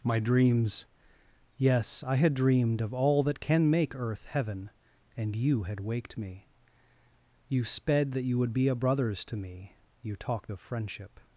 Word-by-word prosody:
My 115 Hz, -1 st, +1 dB
dreams 120 Hz, -1 st, +3 dB, 0.7 s
yes, 130 Hz, -4 st, +2 dB
I 130 Hz, +1 st, 0 dB
had 155 Hz, +2 st, +4 dB
dreamed 130 Hz, -4 st, +3 dB
of 110 Hz, +1 st, -4 dB
all 145 Hz, +3 st, +3 dB
that 145 Hz, -1 st, -2 dB
can 160 Hz, 0 st, +3 dB
make 160 Hz, -2 st, +2 dB
earth 115 Hz, -5 st, -6 dB
Heaven, 105 Hz, -9 st, -5 dB, 0.5 s
and 105 Hz, -2 st, -4 dB
you 125 Hz, -2 st, +1 dB
had 100 Hz, +3 st, -7 dB
waked 115 Hz, +4 st, -6 dB
me. 95 Hz, -3 st, -10 dB, 1.0 s
You 130 Hz, -2 st, 0 dB
sped 145 Hz, +4 st, +2 dB
that 130 Hz, -1 st, -3 dB
you 125 Hz, -1 st, 0 dB
would 120 Hz, -2 st, 0 dB
be 130 Hz, +1 st, +3 dB
a 130 Hz, -, +1 dB
brothers 125 Hz, -5 st, 0 dB
to 115 Hz, -, -8 dB
me 95 Hz, -1 st, -11 dB, 0.3 s
you 105 Hz, -4 st, -7 dB
talked 110 Hz, -1 st, -6 dB
of 100 Hz, -4 st, -8 dB
friendship. 105 Hz, -3 st, -9 dB
120 Hz, 170 wpm, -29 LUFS, 105-130 Hz, 1.0 s, had